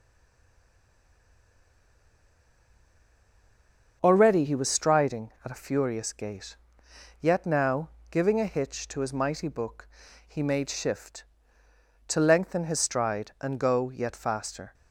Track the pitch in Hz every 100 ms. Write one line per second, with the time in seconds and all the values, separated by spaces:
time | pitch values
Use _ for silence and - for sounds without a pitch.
0 | _ _ _ _ _ _ _ _ _ _
1 | _ _ _ _ _ _ _ _ _ _
2 | _ _ _ _ _ _ _ _ _ _
3 | _ _ _ _ _ _ _ _ _ _
4 | 175 185 220 190 143 135 135 - 156 156
5 | 143 120 110 _ 123 127 - 139 131 110
6 | - - 104 98 - - _ _ _ -
7 | - - 151 185 180 151 135 135 160 -
8 | - 165 180 220 208 156 135 - - 143
9 | 135 135 139 151 160 - 113 - - -
10 | - - _ 156 143 143 135 - 139 104
11 | - - - _ _ _ _ _ _ _
12 | - 160 156 165 185 180 165 156 - 127
13 | 117 104 107 _ 135 131 131 123 127 127
14 | 117 - 123 107 - - 95 _ _